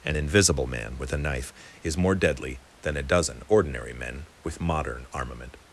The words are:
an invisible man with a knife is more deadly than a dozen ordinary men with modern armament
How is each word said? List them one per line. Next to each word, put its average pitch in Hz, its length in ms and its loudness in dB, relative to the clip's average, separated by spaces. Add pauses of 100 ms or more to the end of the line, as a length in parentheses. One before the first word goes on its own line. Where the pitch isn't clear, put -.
an 76 140 0
invisible 76 520 4
man 60 300 -8
with 67 140 -8
a 76 60 -2
knife 71 360 -4 (300)
is 80 140 -2
more 92 180 4
deadly 65 460 0 (220)
than 76 120 -2
a 71 80 -2
dozen 69 460 2
ordinary 67 440 2
men 62 340 -10 (180)
with 82 160 -6
modern 71 520 -2
armament 64 440 -10 (160)